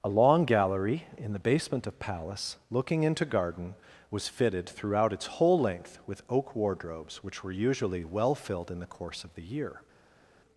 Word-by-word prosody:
A - - 0
long 140 +11 +8
gallery 105 - +3
in 110 - -8
the 100 - -3
basement 135 - +1
of - - -8
palace, 90 -7 -6
looking 145 +6 +1
into 160 +2 +2
garden, 90 - -2 0.3
was 105 -1 -3
fitted 95 -8 0
throughout 105 +1 +1
its 95 - -5
whole 175 +2 +5
length 90 -2 -2
with - - -9
oak 135 +1 0
wardrobes 85 -7 -4
which - - -10
were 95 - -7
usually 100 -5 -1
well 105 - +2
filled 95 -9 -6
in 90 - -8
the 90 - -9
course 85 +1 -10
of 85 - -20
the 85 - -13
year. 140 - -7
105 Hz, 175 wpm, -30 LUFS, 90-130 Hz, 0.3 s, long